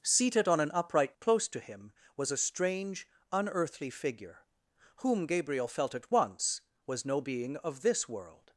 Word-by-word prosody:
'Seated 250 - +5
on 170 -2 +6
an 150 0 +2
upright 165 -5 +2
close 225 -1 +4
to - - -8
him, 100 0 -16 0.2
was 140 0 -1
a 140 - -1
strange, 185 +3 -1 0.2
unearthly 180 -7 -1
figure, 125 - -7 0.6
whom 235 -10 +1
Gabriel 145 -8 0
felt - - -2
at - - -9
once, - - +3 0.3
was 130 0 -4
no 140 +1 0
being 130 0 -5
of 150 -5 -7
this 235 - +3
world. - - -12
165 Hz, 160 wpm, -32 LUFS, 135-195 Hz, 0.6 s, on